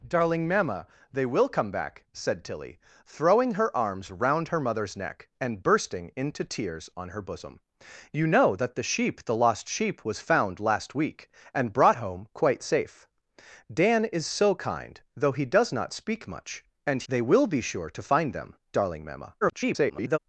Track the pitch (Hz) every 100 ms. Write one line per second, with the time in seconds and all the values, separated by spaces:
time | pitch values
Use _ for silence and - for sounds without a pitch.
0 | 123 170 170 165 165 196 160 92 - _
1 | _ 135 131 147 269 170 110 92 73 -
2 | _ - - 92 - 82 65 - _ _
3 | _ - 160 214 254 190 220 - 107 95
4 | 92 90 123 156 160 170 127 110 104 101
5 | 92 - - _ 127 104 156 208 - 92
6 | 87 - 143 - 170 - 98 80 - -
7 | 90 101 95 82 71 65 _ _ - -
8 | - 143 160 180 135 95 123 - 117 -
9 | 233 - - 113 117 110 - - 214 -
10 | 110 104 - 160 104 90 107 104 - 131
11 | 143 - - _ - 147 120 123 180 135
12 | 107 90 101 - 151 - - 151 - -
13 | _ _ _ - - - _ 107 202 226
14 | 220 165 151 - 208 180 - 80 60 -
15 | _ - 143 135 131 190 240 123 92 -
16 | - 220 - 82 - - _ _ - 131
17 | - 127 117 220 277 143 - 101 78 -
18 | - 143 156 85 62 - _ 120 98 78
19 | 78 69 - _ 190 - 254 170 135 -
20 | 123 151